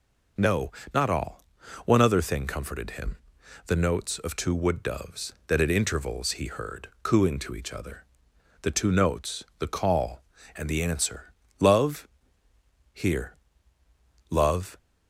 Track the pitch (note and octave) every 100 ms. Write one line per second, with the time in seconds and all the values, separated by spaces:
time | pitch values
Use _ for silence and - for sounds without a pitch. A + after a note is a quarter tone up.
0 | _ _ _ - G#2+ E2+ C2 - - C#3
1 | C3+ E2 - - _ _ - - - A#2+
2 | A#2+ G2 D#2+ D2 C2+ - C#2 - A1+ -
3 | - - _ _ - - - E2+ E2+ E2+
4 | - - E2 - - F2 F2 E2 - B1
5 | - - - _ - D#2 D2+ F2+ A2 D#2
6 | C2 A#1+ B1 - C2 - A1 - - _
7 | - A2 F#2 C#2 - A1 - A#1 A1+ -
8 | _ _ _ _ _ _ G2 - G#2+ F#2
9 | F2+ A#1 - - - _ D2 - G2 E2
10 | A#1+ C2 _ _ - - D2+ D#2 E2+ E2
11 | - - - _ _ _ G2 G#2 D3 D3
12 | - _ _ _ _ _ _ _ _ -
13 | G2 C#2+ B1+ _ _ _ _ _ _ _
14 | _ _ _ E2 D2+ F2 F2+ - _ _